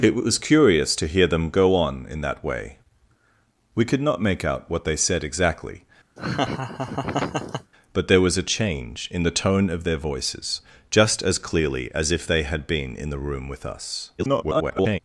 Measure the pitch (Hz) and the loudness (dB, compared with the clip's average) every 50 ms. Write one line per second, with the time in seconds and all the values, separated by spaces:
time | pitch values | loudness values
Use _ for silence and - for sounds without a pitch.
0 | 117 110 107 120 - 117 110 - - - 147 156 147 110 85 76 69 - - - | 6 4 4 4 0 0 -2 -2 2 4 6 8 8 8 6 6 2 0 -2 -2
1 | 85 78 85 95 90 80 85 80 82 78 - 95 95 92 95 90 82 71 67 65 | -4 0 4 4 4 4 4 0 0 0 2 4 6 6 6 4 2 0 -2 -8
2 | 64 50 67 78 73 69 62 - - 76 64 58 52 57 - _ _ _ _ _ | -12 -10 -8 -6 -4 -6 -6 -4 -6 -6 -6 -6 -8 -12 -16 _ _ _ _ _
3 | _ _ _ _ _ _ _ _ _ _ _ _ _ _ _ 113 117 - 147 131 | _ _ _ _ _ _ _ _ _ _ _ _ _ _ _ -2 0 2 0 0
4 | 143 151 - - 110 104 90 - - 78 67 65 - - 85 82 - - 78 73 | 2 0 0 2 0 0 0 0 0 -2 -2 -2 -4 -6 -6 -4 -2 -2 -2 0
5 | - - 92 82 78 73 69 82 90 85 78 - - 53 50 - _ _ _ _ | 0 0 0 -2 -2 -4 -2 0 0 0 0 -2 -10 -14 -14 -14 _ _ _ _
6 | _ _ _ - - - - - 135 - - - 131 120 - - 131 - - - | _ _ _ -10 -6 -6 -2 -2 -2 -2 -2 -8 -8 -10 -8 -8 -8 -6 -6 -6
7 | 131 - - 139 123 - - 151 - - - - - _ _ _ _ _ _ 95 | -6 -4 -4 -4 -4 -2 -4 -6 -6 -6 -10 -12 -12 _ _ _ _ _ _ -4
8 | 87 - 98 92 92 90 82 95 85 - - - 110 104 80 67 60 57 55 - | 2 4 4 6 6 4 2 0 -2 -2 -2 -2 -2 -2 -2 -6 -8 -10 -12 -12
9 | - - - 90 85 85 - - - 98 95 98 98 90 82 85 82 85 82 73 | -12 -6 -4 0 0 0 0 0 0 2 2 4 2 2 0 -2 -2 -2 -2 -2
10 | 78 76 69 65 65 - - - - - - - _ - - - _ _ - 107 | -2 -4 -4 -4 -6 -6 -8 -8 -8 -8 -8 -8 _ -20 -20 -20 _ _ 4 6
11 | 107 107 - - - 95 90 - - - - 85 78 71 67 65 62 57 - 80 | 6 6 2 0 0 0 0 -2 -4 0 0 2 2 2 0 -2 -6 -4 -2 -2
12 | 80 76 87 80 - - 85 80 76 69 82 78 69 - 82 76 69 64 55 50 | 0 0 0 -2 0 0 0 0 2 0 -4 -4 -2 -2 -2 -2 -2 -6 -8 -8
13 | 71 76 71 69 69 73 69 67 65 67 69 - - 64 - - - - - - | -6 -6 -6 -4 -4 -4 -6 -6 -6 -10 -12 -10 -10 -10 -10 -10 -10 -10 -10 -10
14 | - - _ - - 131 139 - - 80 76 - 156 67 - - 190 107 104 180 | -12 -14 _ -6 -2 0 0 0 0 0 0 0 0 0 0 2 2 2 2 0